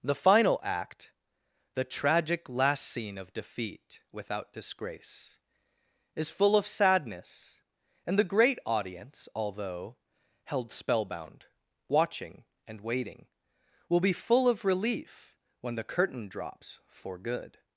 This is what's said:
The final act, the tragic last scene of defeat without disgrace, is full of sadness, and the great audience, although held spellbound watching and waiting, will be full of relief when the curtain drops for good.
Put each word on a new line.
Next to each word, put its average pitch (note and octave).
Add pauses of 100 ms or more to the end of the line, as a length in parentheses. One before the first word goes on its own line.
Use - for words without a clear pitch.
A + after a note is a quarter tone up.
The C#3
final G3
act, - (640)
the C3
tragic D#3+
last C3+
scene G#2
of F#2+
defeat - (100)
without G#2
disgrace, - (760)
is D#3
full G3+
of G3+
sadness, D#3+ (460)
and G3
the G3+
great A3
audience, G#2
although G2+ (480)
held B2
spellbound F#2 (420)
watching C3+ (200)
and A2
waiting, A2+ (640)
will F3
be F#3+
full B3+
of A#3
relief F#3+ (260)
when A#2+
the A2+
curtain D3
drops -
for F#2
good. A2 (180)